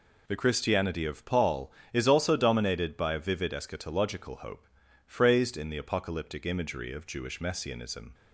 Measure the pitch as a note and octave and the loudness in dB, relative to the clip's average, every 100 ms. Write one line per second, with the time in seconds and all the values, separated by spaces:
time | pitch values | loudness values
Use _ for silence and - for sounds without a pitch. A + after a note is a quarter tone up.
0 | _ _ _ G2+ B2+ A#2 - G2+ F#2+ E2+ | _ _ _ 0 2 2 2 2 2 0
1 | D#2 C#2+ - B2+ G2+ C#2+ C2+ - - A#2+ | -4 -6 0 4 4 0 -6 -16 -4 0
2 | A#2 D3 D#3+ D3+ A#2+ A2+ G2+ F2 E2+ - | 6 4 4 4 4 4 2 0 -2 -2
3 | E2 D#2 F2 F2+ F2 C#2 - - - E2 | -2 -2 -2 -2 -2 -4 -8 -10 -4 -2
4 | G#2 F#2+ - B1+ A1+ G1+ _ _ _ _ | -2 -4 -12 -12 -12 -14 _ _ _ _
5 | _ - B2 B2 A#2+ D#2 D#2 D2+ - F2+ | _ 4 6 6 2 -4 -6 -6 -4 -4
6 | - D#2+ D2+ D2 F2+ F2+ D#2+ C2+ A#1+ C#2+ | -2 -6 -6 -6 -4 -2 -4 -6 -8 -10
7 | - C#2+ B1+ - E2 - C#2+ B1 A#1+ - | -10 -10 -8 -6 -6 -6 -8 -10 -10 -12
8 | A1+ - _ | -14 -20 _